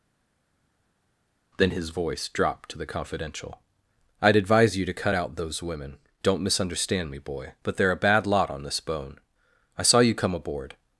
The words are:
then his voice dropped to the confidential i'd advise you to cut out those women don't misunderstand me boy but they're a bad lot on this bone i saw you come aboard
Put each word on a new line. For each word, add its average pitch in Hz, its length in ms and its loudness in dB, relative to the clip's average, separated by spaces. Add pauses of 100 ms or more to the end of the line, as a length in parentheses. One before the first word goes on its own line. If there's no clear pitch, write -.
(1600)
then 95 120 6
his 85 200 -4
voice 80 380 -4
dropped - 420 -2
to - 80 -12
the 80 80 -8
confidential - 760 -10 (600)
i'd 107 140 6
advise 107 400 4
you 95 100 0
to 90 80 -4
cut 101 220 -2
out 87 220 -2
those 82 280 -6
women 71 360 -8 (240)
don't 95 200 2
misunderstand 92 680 -2
me 69 80 -12
boy 67 340 -10 (100)
but 98 140 -4
they're 95 140 4
a 87 60 0
bad 104 300 4
lot 95 240 2
on 71 120 -8
this - 160 -6
bone 71 400 -8 (580)
i - 60 -6
saw - 160 6
you 120 160 6
come 92 200 0
aboard 71 400 -8 (240)